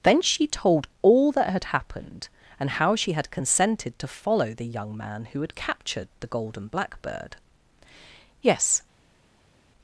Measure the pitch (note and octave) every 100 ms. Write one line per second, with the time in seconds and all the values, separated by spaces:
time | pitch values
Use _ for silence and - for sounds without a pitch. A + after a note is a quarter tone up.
0 | E3+ C#4+ - - D4+ - G3 D#3 - _
1 | F#3+ B3 C#4+ C#4 - F#3+ - C3+ - -
2 | - - - _ - - C3+ - D#3+ A3
3 | - D#3 - - C3+ - G3 A3 - -
4 | E3 - - A3 A2+ A#2 A#2 A#2 G#2 G#2+
5 | G#2+ G#2 A2 C#3+ D#3 - - - - -
6 | F#2 _ A#2 A#2+ A2 G#2+ G#2 F3 - -
7 | - G1+ - - _ _ _ _ - -
8 | - - _ _ B3 E3 - - - _
9 | _ _ _ _ _ _ _ _